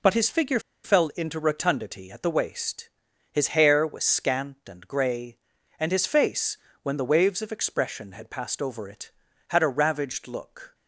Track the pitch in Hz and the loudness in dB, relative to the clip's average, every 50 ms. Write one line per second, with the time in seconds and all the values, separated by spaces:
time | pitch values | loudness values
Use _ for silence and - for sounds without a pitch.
0 | - 196 180 226 208 - - 330 311 - 277 233 - _ _ _ - - 208 185 | 4 4 2 4 0 0 0 -2 -2 0 -2 -4 -4 _ _ _ 0 4 4 4
1 | 165 151 - 175 165 160 156 160 151 156 151 - - 180 156 120 110 101 - - | 4 2 -2 -4 -4 -4 -4 0 0 0 0 2 0 0 0 0 -4 -8 -10 -14
2 | 92 92 104 - - 175 151 156 117 85 - - - - - - - _ _ _ | -14 -14 -12 -4 -4 0 0 0 -2 -2 -6 -8 -10 -8 -10 -10 -18 _ _ _
3 | _ _ _ _ _ _ _ 151 143 - - 160 156 147 147 147 160 151 - - | _ _ _ _ _ _ _ -2 -2 2 4 6 6 8 6 4 2 0 -4 -4
4 | - - - - - 143 127 131 139 143 135 _ _ 104 92 90 - _ 135 139 | -2 -2 -2 0 0 -2 -2 -2 -4 -8 -12 _ _ -18 -16 -16 -14 _ -2 0
5 | 135 127 123 120 123 120 117 _ _ _ _ _ _ _ _ _ 156 165 180 185 | 0 0 0 -4 -6 -10 -14 _ _ _ _ _ _ _ _ _ -2 0 0 -2
6 | - - - 302 269 - 104 - - - - _ _ _ _ _ _ 139 139 143 | -2 2 4 4 4 4 0 -4 -6 -6 -6 _ _ _ _ _ _ -4 -2 -2
7 | 131 123 147 165 180 202 185 - 220 202 220 - - - _ - 131 - - - | 2 4 4 6 4 4 2 -2 -8 -8 -6 -6 -6 -2 _ -2 -2 -2 -4 -10
8 | 113 98 92 95 110 _ - 131 123 - - - 143 135 117 117 104 98 104 _ | -12 -12 -12 -14 -14 _ -8 -8 -6 -6 -4 -4 -4 -4 -4 -8 -10 -10 -12 _
9 | - - _ _ _ _ _ _ _ _ - 170 160 147 123 139 147 160 151 143 | -18 -18 _ _ _ _ _ _ _ _ 2 2 2 4 2 2 2 2 2 -2
10 | 143 131 - - - 131 120 107 - _ _ - - - _ _ _ | -4 -6 -6 -10 -10 -8 -8 -8 -8 _ _ -20 -20 -20 _ _ _